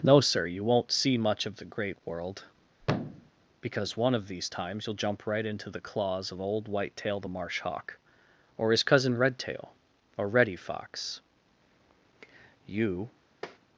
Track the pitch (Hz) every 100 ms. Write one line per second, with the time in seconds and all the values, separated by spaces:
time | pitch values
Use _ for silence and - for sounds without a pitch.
0 | 127 143 - 107 85 90 107 120 - -
1 | 139 123 110 101 110 101 87 - 101 -
2 | - 85 87 98 - _ _ _ - -
3 | - - - _ _ _ 113 117 98 -
4 | 123 120 98 90 - - 90 104 113 101
5 | 104 101 - 107 110 104 104 107 - 120
6 | 98 92 95 90 95 110 107 101 98 -
7 | 107 101 98 92 87 - - - - -
8 | _ _ _ _ _ - 113 110 - 143
9 | 127 120 131 127 - - - _ _ _
10 | _ - 101 120 113 87 - - - -
11 | - - _ _ _ _ _ _ _ _
12 | _ _ - - - _ - 101 113 90
13 | 117 _ _ _ - - _